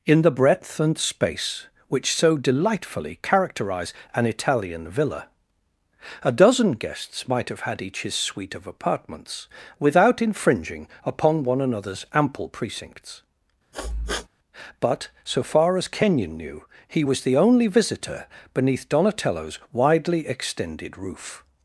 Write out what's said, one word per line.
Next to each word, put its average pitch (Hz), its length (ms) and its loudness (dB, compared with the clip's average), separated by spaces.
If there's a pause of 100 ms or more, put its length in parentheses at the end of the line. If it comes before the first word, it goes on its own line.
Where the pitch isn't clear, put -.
In 156 160 6
the 165 80 6
breadth 131 480 2
and 156 180 2
space - 680 -4 (200)
which - 280 -2
so 160 200 4
delightfully 135 840 -2
characterize 98 720 0 (220)
an 120 100 2
Italian 95 640 -2
villa, 101 380 -4 (960)
a 139 80 2
dozen 202 400 6
guests - 560 -8
might 123 220 -2
have 104 120 -10
had 117 220 -6
each 95 180 -10
his 101 140 -6
suite - 400 -6
of 90 100 -14
apartments - 840 -6 (320)
without 175 400 4
infringing 117 680 0 (160)
upon 156 400 0
one 127 160 0
another's 104 540 -4
ample 139 340 0
precincts. - 760 -12 (1600)
But, 123 280 -2 (160)
so - 180 -2
far 170 360 2
as 175 100 -4
Kenyon 110 500 0
knew, 76 280 -12 (220)
he 160 160 -2
was 135 200 0
the 131 160 2
only 233 300 6
visitor - 600 0 (260)
beneath 131 360 0
Donatello's 110 720 0 (120)
widely 156 560 2
extended 87 680 -8
roof. - 480 -12 (180)